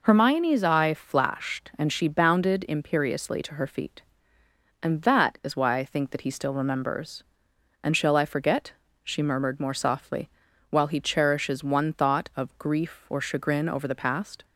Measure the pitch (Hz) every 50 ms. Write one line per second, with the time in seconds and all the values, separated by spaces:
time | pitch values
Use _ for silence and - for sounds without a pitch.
0 | - - 214 208 220 254 294 330 349 330 302 233 190 165 160 160 156 156 156 -
1 | - - - 139 131 - - - - - - - _ - - - 151 151 - -
2 | 175 156 151 - 170 165 170 180 180 190 190 196 190 - 151 151 143 - - 156
3 | 143 127 - - - - - - - - 147 143 135 - - - - - _ -
4 | _ _ _ _ _ _ _ _ _ _ _ _ _ _ _ _ - 165 165 156
5 | 160 233 269 240 156 - - - - 135 - 135 131 123 120 131 135 - _ 147
6 | 139 - - - - 131 - - - 139 135 139 131 139 135 131 127 - - -
7 | 160 - - - _ _ _ _ _ _ _ _ _ _ _ _ - 147 156 -
8 | - 151 147 147 147 - - 147 - 147 196 285 _ - - _ _ _ _ _
9 | _ - - - 151 147 135 135 135 131 131 139 143 135 139 - - 131 123 135
10 | - _ - - - _ _ _ _ _ _ _ _ _ - 151 147 147 160 143
11 | - - - 160 147 143 143 147 - - 135 135 147 139 143 143 151 156 156 -
12 | 147 139 139 151 - - _ - 131 - _ _ - 147 151 156 165 - - -
13 | _ _ - 143 - - - 139 - 151 147 147 156 165 151 139 143 135 135 -
14 | - 127 131 160 208 - - - - _ _